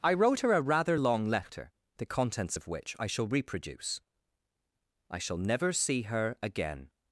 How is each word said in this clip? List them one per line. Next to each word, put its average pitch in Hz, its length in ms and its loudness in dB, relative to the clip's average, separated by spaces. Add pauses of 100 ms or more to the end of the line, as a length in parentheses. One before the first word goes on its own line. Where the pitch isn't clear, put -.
I 175 100 4
wrote 233 260 4
her 247 140 2
a 175 80 6
rather 156 360 2
long 120 300 4
letter, 107 460 -4 (260)
the - 80 -6
contents 113 500 0
of - 140 -8
which 82 320 -8
I 110 80 -2
shall 113 180 -2
reproduce. 98 760 -4 (1080)
I 90 80 -6
shall 87 200 -4
never 123 340 0
see 127 320 0
her 110 380 -2
again. 76 500 -6 (200)